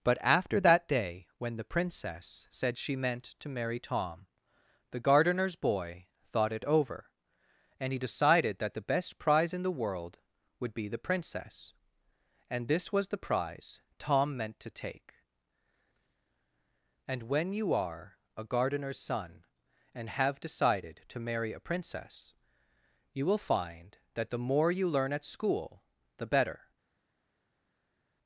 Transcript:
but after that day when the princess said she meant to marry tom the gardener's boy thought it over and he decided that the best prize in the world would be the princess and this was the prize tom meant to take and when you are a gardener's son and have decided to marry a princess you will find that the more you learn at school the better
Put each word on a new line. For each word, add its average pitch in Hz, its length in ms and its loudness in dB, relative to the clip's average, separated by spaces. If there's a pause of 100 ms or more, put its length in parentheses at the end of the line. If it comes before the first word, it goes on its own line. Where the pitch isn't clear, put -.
but 123 180 4
after 165 380 2
that 175 280 6
day 92 400 -2 (100)
when 120 180 -4
the 110 80 -6
princess 131 880 -4
said 123 280 -2
she - 180 -4
meant 123 280 -4 (160)
to 151 100 -8
marry 120 300 -4
tom 92 480 -4 (640)
the 127 100 -6
gardener's 165 560 4
boy 92 520 -2 (240)
thought 110 220 2
it 110 120 -6
over 147 400 2 (760)
and 135 140 0
he 127 60 -2
decided 131 600 4
that 107 140 -2
the - 80 -6
best - 380 -2
prize 160 340 4
in 180 100 -4
the 185 80 0
world 95 480 -4 (400)
would 120 140 -4
be 107 140 -4
the 107 100 -4
princess - 760 -4 (760)
and 120 180 -2
this 156 240 2
was 196 180 0
the 196 80 -2
prize - 640 -2 (180)
tom 143 360 2
meant 113 240 -6
to - 100 -10
take - 440 -10 (1900)
and 127 160 -4
when 151 300 0
you 208 180 -2
are 90 460 -2 (180)
a 110 80 -8
gardener's 135 560 -2
son 87 460 -4 (480)
and 113 160 -8
have 135 300 0
decided 104 680 0
to - 100 -8
marry 117 340 -2
a - 60 -8
princess - 720 -6 (800)
you 135 100 -4
will 190 140 2
find 87 600 -4 (160)
that 113 160 -4
the 120 80 -4
more 139 320 2
you 185 180 0
learn 139 240 0
at 147 120 -4
school - 580 -2 (340)
the 120 80 -6
better 120 460 0 (1500)